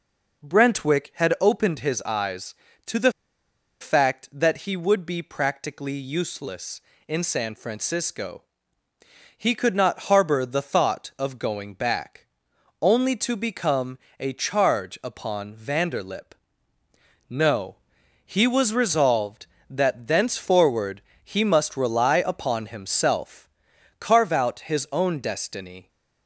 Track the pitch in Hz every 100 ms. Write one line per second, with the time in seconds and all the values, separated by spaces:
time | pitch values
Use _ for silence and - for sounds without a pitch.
0 | _ _ _ _ 147 185 240 214 151 143
1 | - - 165 165 202 220 208 143 139 120
2 | - 107 98 92 - - _ _ - 226
3 | 247 - _ _ _ _ _ _ - 151
4 | 135 - - 143 160 160 - 185 170 208
5 | 165 175 160 - 139 - - - 139 139
6 | 131 160 175 - 143 90 - - _ _
7 | - 160 170 135 113 107 123 107 - 170
8 | 165 - 95 85 _ _ _ _ _ _
9 | _ - - _ 226 233 240 190 185 -
10 | - 196 170 139 127 135 - 180 131 -
11 | - - 139 127 120 104 101 95 123 101
12 | - - _ _ _ _ _ _ 165 240
13 | 262 254 - 226 226 - 170 135 127 131
14 | _ _ 135 131 - 208 185 113 92 -
15 | 127 - 117 104 104 110 110 147 175 123
16 | 95 90 - - _ _ _ _ _ _
17 | _ _ _ 127 156 120 98 - _ _
18 | _ _ _ 190 247 254 233 226 220 156
19 | 135 113 104 107 - _ _ 135 135 123
20 | 117 160 233 - - 180 156 113 98 98
21 | _ _ - 202 214 160 - - 123 113
22 | 123 165 - 175 135 113 107 110 95 -
23 | 151 101 - - _ _ _ _ _ _
24 | - 233 202 151 123 - - 151 131 147
25 | 185 156 113 98 - 104 92 92 - _
26 | _ _